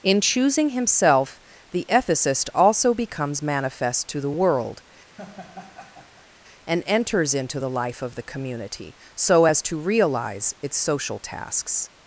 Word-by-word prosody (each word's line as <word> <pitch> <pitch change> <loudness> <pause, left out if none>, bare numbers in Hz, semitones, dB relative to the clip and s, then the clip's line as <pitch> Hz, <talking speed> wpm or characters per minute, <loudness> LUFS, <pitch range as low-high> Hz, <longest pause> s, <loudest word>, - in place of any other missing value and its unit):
In 195 +1 +4
choosing 275 +8 +2
himself 190 - +3 0.3
the 180 0 -5
ethicist 165 - +2
also 220 +6 +5
becomes 150 - -5
manifest 130 -4 -2
to 145 - -6
the 140 0 -4
world, 150 -7 -1 1.9
and 170 +1 -1
enters 205 -8 +1
into 135 0 -5
the 135 -1 -5
life 125 0 -6
of 125 -1 -8
the 120 - -10
community 125 -2 -11 0.2
so 165 -3 +6
as 155 -2 +5
to 165 - -4
realize 150 - -1
its 145 +1 -3
social 145 -4 -2
tasks. - - -3
150 Hz, 130 wpm, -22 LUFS, 135-200 Hz, 1.9 s, so